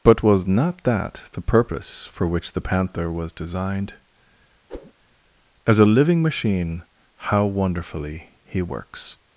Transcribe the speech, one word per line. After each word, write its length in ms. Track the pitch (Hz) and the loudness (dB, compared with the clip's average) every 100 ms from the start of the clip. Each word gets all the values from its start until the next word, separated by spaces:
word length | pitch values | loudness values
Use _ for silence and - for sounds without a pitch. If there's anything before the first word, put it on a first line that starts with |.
But 200 | 113 113 | 6 6
was 240 | 110 98 92 | 6 4 4
not 360 | 98 165 180 | 2 2 -2
that 460 | 127 110 - - - | -2 -2 -4 -10 -14
the 80 | - | -8
purpose 640 | - 117 120 - - - - | 2 2 2 -6 -8 -10 -12
for 200 | - 87 | -4 -2
which 260 | 85 - | -2 -4
the 80 | - | -8
panther 500 | - 92 92 - 85 | -2 -2 -2 -4 -4
was 200 | 85 82 | -4 -6
designed? 640 | - 85 92 95 98 98 - _ _ _ _ _ _ _ - - _ _ _ _ _ _ _ | -8 -8 -6 -4 -4 -6 -12 _ _ _ _ _ _ _ -20 -20 _ _ _ _ _ _ _
As 140 | - 107 | 0 4
a 60 | |
living 360 | 104 113 151 170 | 6 6 4 2
machine 640 | 160 - 113 95 85 82 - _ _ | 0 -2 -2 -2 -2 -6 -12 _ _
how 300 | _ - 104 | _ -2 0
wonderfully 960 | 104 98 95 85 76 82 73 80 - _ | 2 0 -2 -2 -6 -8 -8 -10 -16 _
he 180 | _ 95 | _ -6
works! 580 | 85 60 - - - - _ | -4 -8 -10 -6 -6 -8 _